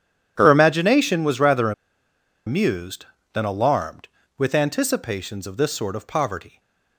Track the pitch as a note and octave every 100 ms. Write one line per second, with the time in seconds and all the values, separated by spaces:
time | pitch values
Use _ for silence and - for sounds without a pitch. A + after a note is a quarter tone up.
0 | _ _ _ - G#2+ C#3+ D#3+ D#3 F#3 C#4+
1 | C#4 F3 D3+ B2+ C#3+ B2+ A2+ G#2 _ _
2 | _ _ _ _ - D#3 G3 F#2 F2+ -
3 | - _ _ G#2+ G#2+ G2 A#2 B2 D#2+ -
4 | - _ _ - C3+ D3+ D3 - C#4 B3
5 | - G2 - G#2 G2 G2 D3 - G#2 G#2
6 | - D#3+ C3 F#2 - _ _ _ _